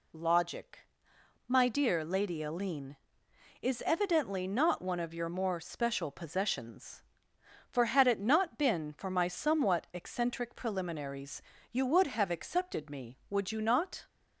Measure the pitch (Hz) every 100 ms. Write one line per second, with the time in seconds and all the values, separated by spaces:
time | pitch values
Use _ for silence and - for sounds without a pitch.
0 | _ 160 165 170 170 123 - - _ _
1 | _ - _ _ - 254 247 277 277 170
2 | 156 190 202 165 151 165 196 151 135 143
3 | _ _ _ _ - - 262 247 - 330
4 | 302 330 233 196 185 208 330 - 185 175
5 | 170 170 170 180 190 175 - - 233 -
6 | 156 - 165 185 208 - 117 107 - -
7 | _ _ _ _ - - _ 247 226 254
8 | 254 226 208 311 381 - 285 175 151 151
9 | 190 185 175 - 302 320 220 175 - 175
10 | - - 240 - 240 - 233 190 180 160
11 | 139 139 139 - - - _ 240 262 330
12 | 339 240 185 170 - 349 359 160 147 143
13 | 120 131 _ 202 196 220 214 254 381 -
14 | - _ _ _